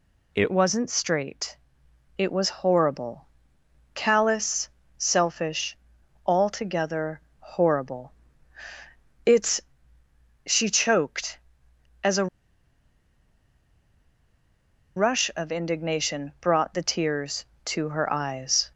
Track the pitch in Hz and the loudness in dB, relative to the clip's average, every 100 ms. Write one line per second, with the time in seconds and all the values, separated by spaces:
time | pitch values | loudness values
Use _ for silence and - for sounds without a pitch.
0 | _ _ _ - 202 185 185 214 240 - | _ _ _ 0 2 4 2 0 -2 -4
1 | - 156 139 - - - _ _ _ _ | -2 -2 -4 -10 -12 -12 _ _ _ _
2 | _ - 190 185 196 - 185 175 156 139 | _ -4 -2 0 -2 0 4 4 4 0
3 | 120 117 _ _ _ _ _ _ _ - | -8 -10 _ _ _ _ _ _ _ -4
4 | 220 214 220 220 - - - _ _ _ | 2 4 4 0 -2 -4 -8 _ _ _
5 | - 185 170 - 160 156 - - _ _ | 0 2 2 0 -6 -4 -6 -10 _ _
6 | _ _ - 180 208 - 208 170 156 160 | _ _ 0 2 2 0 -4 -2 -2 -4
7 | 156 156 _ _ - - 170 147 131 127 | -4 -8 _ _ -10 2 4 4 -2 -10
8 | 127 _ _ _ _ - - - - - | -12 _ _ _ _ -20 -18 -18 -20 -20
9 | _ _ - 233 - - _ _ _ - | _ _ 4 4 4 -4 _ _ _ -20
10 | _ _ _ _ - - 220 - - 214 | _ _ _ _ -2 0 2 0 4 2
11 | 147 - - - _ _ _ _ _ _ | 2 -6 -10 -14 _ _ _ _ _ _
12 | 196 190 185 _ _ _ _ _ _ _ | 0 0 -2 _ _ _ _ _ _ _
13 | _ _ _ _ _ _ _ _ _ _ | _ _ _ _ _ _ _ _ _ _
14 | _ _ _ _ _ _ _ _ _ 185 | _ _ _ _ _ _ _ _ _ 0
15 | 220 254 - - 156 165 165 160 165 160 | 0 2 -2 -4 -6 -4 -2 -4 -2 -2
16 | - 147 143 _ 180 160 - 180 165 - | -2 -6 -10 _ 2 2 2 -2 -4 -2
17 | 156 147 143 - - _ - 165 151 151 | -2 -2 -6 -10 -12 _ -8 -4 -4 -2
18 | - 147 143 131 131 - - | -2 -2 -4 -6 -2 -2 0